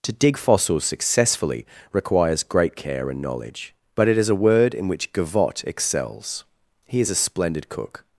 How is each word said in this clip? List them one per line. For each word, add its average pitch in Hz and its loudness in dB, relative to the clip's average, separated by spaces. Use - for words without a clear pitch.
To - -6
dig 143 2
fossils 90 2
successfully - 0
requires 87 2
great 85 0
care 67 -6
and 67 -6
knowledge, 62 -10
but 110 4
it 110 4
is 110 2
a 104 4
word 110 4
in 95 -6
which - -6
Gavotte 90 -2
excels. - -6
He 123 -2
is 104 0
a 92 -2
splendid 82 -4
cook. - -12